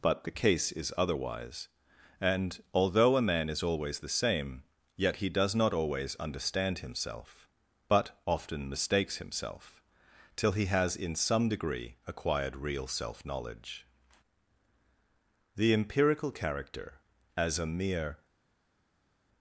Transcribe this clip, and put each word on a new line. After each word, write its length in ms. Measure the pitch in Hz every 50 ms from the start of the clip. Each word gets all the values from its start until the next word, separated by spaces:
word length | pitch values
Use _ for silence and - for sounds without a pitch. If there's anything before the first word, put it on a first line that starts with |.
But 220 | - 82 76 - -
the 80 | 82
case 400 | - - - 110 87 80 - -
is 220 | - 85 76 - -
otherwise, 680 | - 92 87 82 69 64 62 58 58 60 60 - - - _ _ _ _ _ _ - - - - _
and 420 | 98 92 95 95 95 90 - - - _ -
although 440 | 90 95 95 87 110 117 127 131
a 40 | 131
man 280 | 117 98 87 82 78 78
is 120 | 78 -
always 380 | 87 85 82 76 76 73 73 -
the 100 | - 71
same, 540 | - - 123 117 98 78 69 67 64 64 - _ _ _ _ _ _
yet 200 | - 95 92 80
he 120 | - 101 95
does 240 | 78 98 98 101 107
not 180 | 113 110 107 90
always 420 | 82 80 76 69 67 69 67 -
understand 640 | - 80 78 67 69 - - - 95 95 95 90 -
himself, 680 | - 64 60 - - - 55 57 - - - - - _ _ _ _ _ _ _ _
but 320 | _ 104 101 98 - - _ _
often 440 | 87 85 78 - - 82 71 69 67
mistakes 480 | 69 69 - - 101 101 95 - -
himself, 640 | - 90 90 - - - 52 50 - - - - - _ _ _ _ _ _ - - - _ _
till 180 | - - 107 92
he 120 | 104 104
has 300 | 90 101 92 92 90 82
in 180 | - - 85 80
some 360 | - - - 117 113 117
degree 480 | 113 107 - - 80 65 60 60 60 - _ _
acquired 480 | - - - - 85 76 71 69 67 64
real 320 | 67 69 73 71 69 65
self 380 | 65 - - 62 57 58 - -
knowledge. 600 | 71 69 65 60 58 57 55 55 - - - - _ _ _ _ _ _ _ _ _ _ _ _ _ _ _ _ _ _ _ _ _ _ _ _ _ _ _ _ _ _ _ _ _ _
The 160 | 101 110 113 110
empirical 580 | 107 107 104 - 139 143 147 147 - - 143
character, 640 | - - - 78 71 71 67 - - - 50 - 73 - _ _ _ _ _ _ _
as 240 | 85 85 85 78 87
a 60 | 85
mere 540 | 80 82 87 95 95 92 85 78 76 76 _ _ _ _ _ _ _ _ _ _ _ _ _ _ _ _ _ _ _ _ _ _ _ _ _